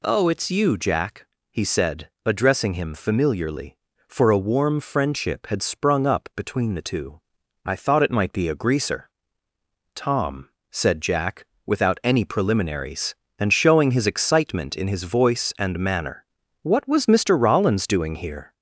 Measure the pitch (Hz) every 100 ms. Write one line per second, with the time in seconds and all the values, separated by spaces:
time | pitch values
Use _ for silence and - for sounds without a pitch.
0 | 202 220 175 165 - 185 208 101 - 80
1 | 85 - _ _ _ - 101 - 87 76
2 | - _ 113 101 127 135 107 90 82 76
3 | - 110 147 101 78 73 69 _ _ _
4 | _ - 117 101 98 127 147 151 - 147
5 | 139 143 - 73 - 101 - - 143 143
6 | 139 110 - - - 131 113 87 - 85
7 | 67 76 _ _ _ _ - 95 - 151
8 | 147 117 92 - 85 76 117 143 - 67
9 | - _ _ _ _ _ _ _ _ -
10 | 147 139 78 69 - _ _ - 107 82
11 | - 82 87 - - _ - 101 92 92
12 | 120 127 101 - 98 113 82 73 67 71
13 | - - _ _ 104 - 160 160 143 123
14 | 104 - - 160 156 90 69 - 95 95
15 | 85 120 123 117 - - 95 87 95 92
16 | 73 - _ _ _ _ 151 233 - 302
17 | 240 220 - 165 113 143 202 98 - 95
18 | 80 78 82 73 - _